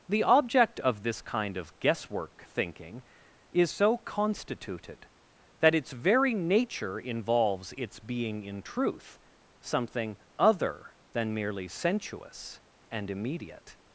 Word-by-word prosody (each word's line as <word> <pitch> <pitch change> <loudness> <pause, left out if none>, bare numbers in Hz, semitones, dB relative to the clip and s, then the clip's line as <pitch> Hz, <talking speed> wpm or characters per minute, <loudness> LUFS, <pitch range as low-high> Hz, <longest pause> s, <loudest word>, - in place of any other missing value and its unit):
The 210 +3 +2
object 250 -3 +6
of 115 -6 0
this 115 -1 -2
kind 105 -4 -3
of 85 -4 -9
guesswork - - -1
thinking 85 +8 -5 0.5
is 175 -2 +4
so 210 +8 +3
constituted 210 -2 -5 0.5
that 160 0 +7
its 155 -4 0
very 225 - +4
nature 195 - +1
involves 115 -5 0
its 125 -6 -7
being 110 -2 -4
in 100 -1 -9
truth - - -4 0.4
something 115 -3 -3 0.2
other 190 - +3 0.2
than 115 -2 -1
merely 105 -3 -3
sensuous 175 - -4 0.3
and 105 -3 -5
immediate. 115 - -7
120 Hz, 115 wpm, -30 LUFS, -, 0.5 s, that